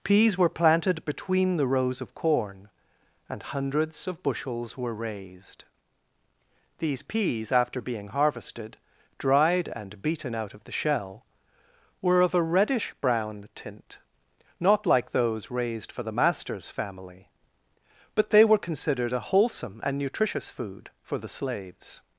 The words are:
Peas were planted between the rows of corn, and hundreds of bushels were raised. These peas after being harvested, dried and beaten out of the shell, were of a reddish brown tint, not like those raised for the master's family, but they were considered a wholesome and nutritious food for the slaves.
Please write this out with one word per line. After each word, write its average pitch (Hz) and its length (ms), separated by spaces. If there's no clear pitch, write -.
Peas 202 340
were 175 120
planted 165 560
between 185 520
the 139 100
rows 127 340
of - 140
corn, 107 540
and 117 140
hundreds 139 640
of 175 160
bushels 120 540
were 120 180
raised. 98 680
These 147 240
peas 131 480
after 123 300
being 110 260
harvested, 120 680
dried 156 560
and 101 260
beaten 151 320
out 113 220
of 110 80
the - 80
shell, 113 540
were 180 200
of 180 120
a 180 80
reddish 196 580
brown 107 540
tint, - 460
not 196 280
like 131 260
those 113 380
raised 120 420
for - 100
the 104 120
master's 123 560
family, 95 580
but - 140
they 214 160
were 208 120
considered 131 540
a 123 80
wholesome 120 640
and 139 140
nutritious 143 520
food 101 400
for 139 140
the 104 100
slaves. 104 720